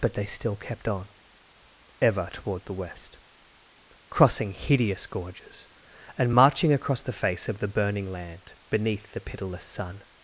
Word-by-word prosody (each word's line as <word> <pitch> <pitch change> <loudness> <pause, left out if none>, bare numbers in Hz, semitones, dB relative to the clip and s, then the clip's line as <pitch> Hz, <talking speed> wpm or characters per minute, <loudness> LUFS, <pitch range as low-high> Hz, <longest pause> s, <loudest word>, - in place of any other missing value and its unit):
But - - +1
they 100 - -2
still 105 +1 0
kept 110 +3 -9
on, 100 -3 -2 0.9
ever 95 -5 +3
toward 95 -1 -6
the 100 - -7
west, 95 -2 -9 0.9
crossing 105 -3 +5
hideous 110 -2 +1
gorges 90 0 -8 0.5
and 120 -2 +2
marching 135 +5 +7
across 140 -2 +1
the 125 - -4
face 95 -3 0
of 105 -2 -3
the 105 - -1
burning 100 -1 -1
land 90 -1 -11 0.2
beneath 110 -1 -1
the - - -6
pitiless 95 -2 -6
sun. 100 0 -4
100 Hz, 145 wpm, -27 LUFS, 95-115 Hz, 0.9 s, marching